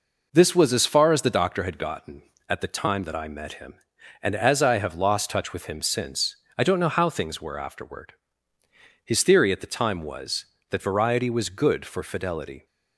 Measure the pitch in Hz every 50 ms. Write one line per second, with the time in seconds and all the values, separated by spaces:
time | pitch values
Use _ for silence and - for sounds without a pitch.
0 | _ _ _ _ _ _ - 151 180 - - 175 160 120 123 120 - - - 147
1 | 151 160 160 139 - 127 98 98 87 90 - - 90 92 82 78 78 78 76 73
2 | _ - 71 71 _ _ _ _ _ - - - - 92 - - - 107 98 101
3 | 95 80 78 80 78 78 73 73 76 71 - - 64 62 - _ _ _ _ _
4 | - - - _ - 101 98 98 107 127 143 139 151 131 120 104 101 90 80 85
5 | 95 101 104 101 - - - 98 - - - 85 - - 78 78 - - - 113
6 | 87 69 69 - 104 - - _ _ _ _ - 123 180 190 175 180 156 - -
7 | 170 170 - - 90 80 78 - - 78 71 73 69 69 - - - - - -
8 | - - _ _ _ _ _ _ _ _ _ _ _ _ _ _ - - _ _
9 | _ - 120 - - - 190 185 131 98 92 - - - - - 123 110 98 87
10 | 78 76 65 65 67 - - - - _ _ _ _ _ - 95 - 101 95 104
11 | 110 117 120 123 123 123 117 120 107 92 90 - 147 147 87 69 - - - 92
12 | 90 - - 95 92 92 85 78 69 69 67 67 _ _ _ _ _ _ _